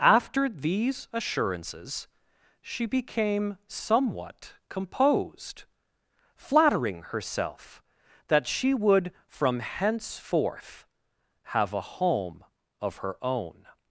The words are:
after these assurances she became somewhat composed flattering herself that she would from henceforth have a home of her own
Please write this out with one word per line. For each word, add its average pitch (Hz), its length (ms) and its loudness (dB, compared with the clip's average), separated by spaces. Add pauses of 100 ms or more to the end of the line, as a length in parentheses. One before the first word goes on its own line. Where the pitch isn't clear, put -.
after 240 480 4
these 196 640 -4
assurances 95 920 -4 (520)
she - 280 -6
became 208 800 0
somewhat 190 880 0 (140)
composed - 1000 0 (680)
flattering 165 680 2
herself - 800 -6 (440)
that 151 200 2
she - 260 0
would 196 380 4 (160)
from 127 320 0
henceforth - 1300 -4 (680)
have 104 180 2
a 98 300 -6
home 101 420 -2 (380)
of 101 160 -4
her - 260 -8
own 107 440 -6 (240)